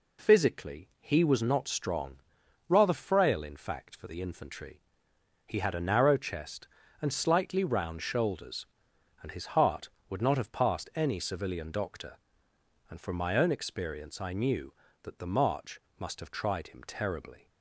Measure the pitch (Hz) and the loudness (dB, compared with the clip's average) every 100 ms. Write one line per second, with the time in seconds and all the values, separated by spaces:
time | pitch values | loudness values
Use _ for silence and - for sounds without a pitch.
0 | _ _ - 214 147 - - 73 - _ | _ _ 8 8 8 0 -10 -10 -14 _
1 | - 147 165 123 113 139 - - - 82 | 0 2 4 4 4 0 -2 -6 -2 -4
2 | 69 65 _ _ _ _ _ 185 202 165 | -4 -12 _ _ _ _ _ 6 6 2
3 | - 196 175 87 76 73 - 71 - - | 2 4 6 4 -2 -10 -6 -8 -8 -16
4 | - 85 92 - 71 - 71 - _ _ | -10 -6 -6 -6 -12 -12 -14 -16 _ _
5 | _ _ _ _ _ 107 95 87 87 107 | _ _ _ _ _ -2 -2 -2 2 4
6 | 139 139 - 80 76 - - _ _ _ | 6 4 0 -10 -10 -14 -18 _ _ _
7 | 147 - - 170 190 185 180 113 82 82 | -4 0 2 2 2 -2 0 0 -2 -6
8 | - 120 110 90 60 - - _ _ _ | -4 0 0 -2 -10 -12 -14 _ _ _
9 | _ _ 78 - - - 123 76 - _ | _ _ -12 -10 0 4 4 2 -14 _
10 | _ 92 123 139 107 - 123 87 - 160 | _ -2 0 0 -2 0 0 0 -6 -2
11 | 151 95 - 90 98 87 80 90 95 - | -2 -2 -4 -4 -4 -4 -4 -4 -4 -8
12 | - - _ _ _ _ _ _ _ 82 | -14 -14 _ _ _ _ _ _ _ -12
13 | - 87 87 107 170 143 - - 85 76 | -6 -4 0 2 2 0 -6 -6 -6 -8
14 | 76 - 92 95 127 101 69 _ _ _ | -12 -10 -6 -2 -2 -2 -6 _ _ _
15 | - - 90 107 131 76 - - _ _ | -16 -10 -4 0 0 -2 -10 -18 _ _
16 | 95 - - - 107 92 - 62 - - | -10 -10 -10 -4 -2 -4 -6 -14 -14 -6
17 | 104 80 - - _ _ | -4 -4 -10 -20 _ _